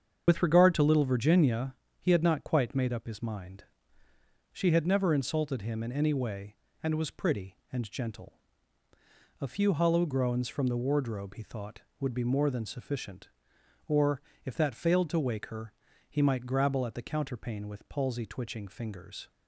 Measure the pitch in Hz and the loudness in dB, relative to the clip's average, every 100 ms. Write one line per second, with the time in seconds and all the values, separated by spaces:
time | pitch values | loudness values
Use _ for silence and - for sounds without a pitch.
0 | _ _ - 170 170 175 185 175 147 156 | _ _ 0 2 4 8 8 6 4 4
1 | 135 127 127 180 139 117 131 - _ _ | 4 2 4 6 6 2 -4 -10 _ _
2 | 180 175 170 156 - 156 120 135 127 120 | 2 4 4 0 2 0 2 0 0 -2
3 | - 107 113 104 92 95 - _ _ - | -6 -6 -6 -6 -10 -14 -20 _ _ -20
4 | - _ _ _ _ - 190 160 156 196 | -20 _ _ _ _ -2 2 2 2 2
5 | 185 147 131 156 151 127 107 113 113 135 | 4 2 0 -2 -2 -4 -4 -4 -4 0
6 | 151 139 120 98 104 _ _ _ 160 156 | 0 0 -2 -4 -10 _ _ _ -4 -2
7 | 156 - 185 120 95 _ _ 127 110 - | -4 -2 -2 -2 -4 _ _ -6 -4 -6
8 | 117 110 92 _ _ _ _ _ _ _ | -6 -8 -18 _ _ _ _ _ _ _
9 | _ _ _ _ 139 - 202 151 170 170 | _ _ _ _ -8 0 0 4 2 2
10 | 170 131 123 123 123 - 127 120 127 147 | 2 0 0 0 -2 -2 0 0 0 0
11 | 123 107 98 - 104 113 104 - _ _ | -2 -6 -6 -10 -10 -10 -10 -14 _ _
12 | 139 120 120 135 147 123 110 - - 139 | -4 -2 0 2 0 0 -6 -10 -6 -6
13 | - 90 - _ _ _ _ _ - 147 | -6 -14 -20 _ _ _ _ _ -2 2
14 | 143 139 _ _ - - 151 - 170 180 | 2 -2 _ _ -10 -2 -2 0 2 2
15 | 175 165 131 110 - 110 113 _ _ _ | 2 0 0 -4 -6 -10 -10 _ _ _
16 | _ 151 143 131 123 135 139 135 123 120 | _ 0 2 2 0 0 2 0 -2 -6
17 | - 156 143 120 - 107 104 104 - - | -6 -4 -4 -6 -6 -6 -6 -10 -8 -2
18 | 131 120 110 - 120 113 101 - 113 95 | -2 -2 -6 -6 -6 -8 -10 -8 -8 -8
19 | 87 - - _ | -12 -16 -16 _